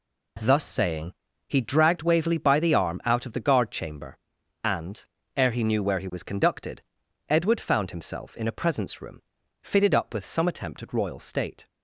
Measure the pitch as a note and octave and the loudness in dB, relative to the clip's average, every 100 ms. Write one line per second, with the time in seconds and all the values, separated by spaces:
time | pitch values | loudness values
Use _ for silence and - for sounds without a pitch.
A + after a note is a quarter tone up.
0 | _ _ _ - A2 D3 - - F#2+ D#2+ | _ _ _ -4 2 4 4 2 0 0
1 | E2 - _ _ _ C3+ A2+ C#3+ D#3 F3 | -6 -10 _ _ _ -2 2 2 4 2
2 | E3 E3+ E3 E3 C#3 D3 E3 B2 F2+ F2 | 2 2 2 0 2 2 4 2 2 -2
3 | A#2+ A#2+ A#2+ A#2 A2 C3 A2+ - E2 D2+ | 0 0 -2 -2 2 4 2 -4 -6 -8
4 | C#2 - _ _ _ _ A2 F#2 E2 G#2 | -12 -16 _ _ _ _ -2 -2 -4 -10
5 | - _ _ - B2+ A#2 A2 G#2+ G2 F#2+ | -16 _ _ 0 0 2 2 2 2 0
6 | F#2 F2+ - G2+ E3 - - B1+ _ _ | -2 -8 -6 0 0 0 -10 -10 _ _
7 | _ _ _ D#3 F3 A3+ - B2+ F#2+ E2+ | _ _ _ 0 2 0 0 0 0 -4
8 | - C#2 A1+ - A2 - E3+ C#3+ G2 - | -6 -8 -10 -4 -4 0 -2 0 -4 -6
9 | A#1 G1+ _ _ _ _ - G3+ G3 C3+ | -10 -14 _ _ _ _ -2 2 4 2
10 | - G#2+ - - F3 - F2 - - A#2 | 0 -6 -2 0 0 -2 -8 -8 -4 -2
11 | G2 C2+ - C#3+ F#2+ - - _ | -2 -4 -6 -4 -4 -8 -20 _